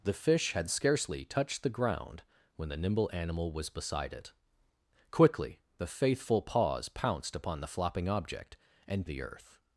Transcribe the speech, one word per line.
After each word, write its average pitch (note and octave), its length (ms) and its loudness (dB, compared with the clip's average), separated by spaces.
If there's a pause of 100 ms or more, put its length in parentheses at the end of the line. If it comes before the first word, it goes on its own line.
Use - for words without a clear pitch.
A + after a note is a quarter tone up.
The G2+ 100 0
fish - 400 2
had E2+ 180 -2
scarcely D#2 540 0
touched - 360 -2
the C#3 80 0
ground A#2 540 -2 (320)
when D#2+ 140 -4
the C#2+ 80 -4
nimble G2+ 360 2
animal E2+ 380 -2
was D#2 180 -6
beside D2 440 -4
it. - 180 -14 (800)
Quickly - 480 4 (180)
the F2 100 -2
faithful B2 540 2
paws D2 480 0
pounced - 460 -2
upon D#2+ 260 -4
the D2 60 -6
flopping F2 420 -2
object - 480 -4 (300)
and G2 180 -2
the C#2+ 180 -6
earth. - 380 -12 (160)